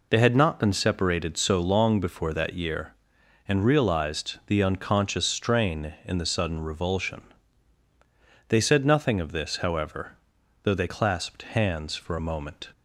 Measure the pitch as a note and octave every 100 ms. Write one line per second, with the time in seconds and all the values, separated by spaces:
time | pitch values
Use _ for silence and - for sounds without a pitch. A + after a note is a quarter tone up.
0 | _ A2 A#2+ B2 D#3 - G#2+ G2 - -
1 | F#2 F2 E2 D#2+ - F#2 F2+ G2+ A2+ G#2+
2 | F2+ - D#2+ D#2+ D#2+ F2 E2 D#2+ D#2+ _
3 | _ _ _ _ - G2 A2 D3+ G#2+ D#2+
4 | D2+ D#2 - - _ G2+ F#2+ F#2 - G2+
5 | G2 F#2 - - - A#2 G2+ D#2 D2+ D#2+
6 | - F#2 E2 - E2 E2 D#2+ D#2 F2+ F#2+
7 | - - - _ _ _ _ _ _ _
8 | _ _ _ _ _ A2+ - D3 C3+ D3+
9 | - G2+ D#2 E2 D2+ - F2+ E2 D2+ -
10 | - _ _ _ _ _ G#2 F#2 F2+ -
11 | G#2+ F2 - - - A#2 G#2 D#2+ D#2 -
12 | - E2 D#2+ D#2+ C#2+ - - _